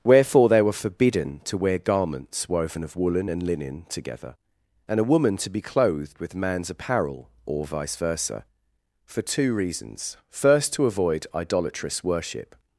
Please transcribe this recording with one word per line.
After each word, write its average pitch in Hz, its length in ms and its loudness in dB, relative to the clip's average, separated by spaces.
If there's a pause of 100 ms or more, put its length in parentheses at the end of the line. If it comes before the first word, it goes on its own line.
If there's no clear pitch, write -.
Wherefore 131 460 8
they 110 120 8
were 104 120 2
forbidden 90 720 0
to - 120 -6
wear 92 200 0
garments 85 720 -2
woven 82 340 -2
of 78 120 -12
woolen 90 340 0
and 87 160 -4
linen 78 460 -4
together, 64 460 -12 (520)
and 107 120 0
a 107 40 2
woman 127 340 4
to 98 120 -6
be 101 120 -6
clothed 82 580 0
with 82 140 -8
man's 90 360 -4
apparel, 80 600 -4 (160)
or 73 200 -4
vice 73 300 -6
versa, 82 500 -4 (600)
for - 160 -6
two 131 320 -2
reasons. 82 600 -6 (140)
First, 143 440 4
to 143 120 2
avoid 90 480 0
idolatrous 85 680 -4
worship. 85 520 -4 (220)